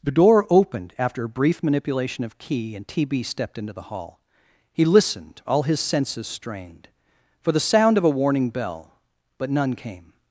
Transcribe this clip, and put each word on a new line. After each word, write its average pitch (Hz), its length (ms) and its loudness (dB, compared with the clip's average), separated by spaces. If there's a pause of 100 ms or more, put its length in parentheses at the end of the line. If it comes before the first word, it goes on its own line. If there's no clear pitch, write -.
The 143 80 -2
door 196 380 6
opened 120 480 2
after 123 260 -4
a 117 60 -6
brief 135 320 0
manipulation 139 600 -2
of 113 140 -10
key, 113 380 -6
and 101 120 -12
T. 156 180 -2
B. 135 160 -4
stepped - 360 -8
into 107 160 -8
the 95 100 -14
hall. 87 360 -12 (540)
He 165 120 2
listened, 160 600 2
all 139 180 0
his 147 160 -2
senses 135 480 -4
strained, 90 600 -14 (560)
for 170 80 0
the 156 80 0
sound 220 380 4
of 190 60 2
a 170 60 6
warning 139 400 0
bell, 95 460 -10 (420)
but 131 120 -6
none 139 260 -2
came. 87 380 -16 (160)